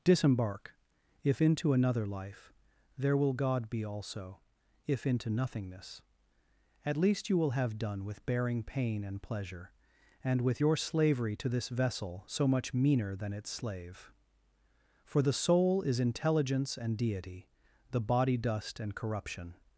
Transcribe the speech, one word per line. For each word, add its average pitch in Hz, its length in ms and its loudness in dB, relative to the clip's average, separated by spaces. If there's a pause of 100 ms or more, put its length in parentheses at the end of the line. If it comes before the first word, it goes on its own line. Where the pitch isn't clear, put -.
Disembark: 123 680 4 (500)
if 143 200 2
into 156 300 4
another 127 340 2
life, 98 440 -10 (460)
there 139 180 2
will 139 180 2
God 127 360 0
be 110 160 -4
also; 101 540 -10 (480)
if 135 180 -2
into 123 240 0
nothingness, 107 720 -4 (840)
at 147 140 -2
least 196 320 2
you 190 80 4
will 160 140 2
have 120 260 0
done 101 260 -4
with 104 220 -8
bearing 120 380 0
pain 113 400 -2
and 98 180 -6
pleasure, 92 500 -8 (520)
and 127 180 2
with 127 220 0
your 151 160 4
slavery 135 580 2
to - 140 -4
this 120 200 -2
vessel 113 600 -4
so - 180 0
much 131 260 2
meaner 123 440 2
than 101 160 -6
its 104 180 -10
slave. 90 640 -10 (920)
For - 160 0
the 131 120 2
soul 185 500 2
is 123 160 0
intelligence 135 800 0
and 113 180 -2
deity, 92 520 -4 (420)
the 127 100 0
body 123 360 0
dust 113 420 -4
and 104 160 -6
corruption. 95 640 -8 (180)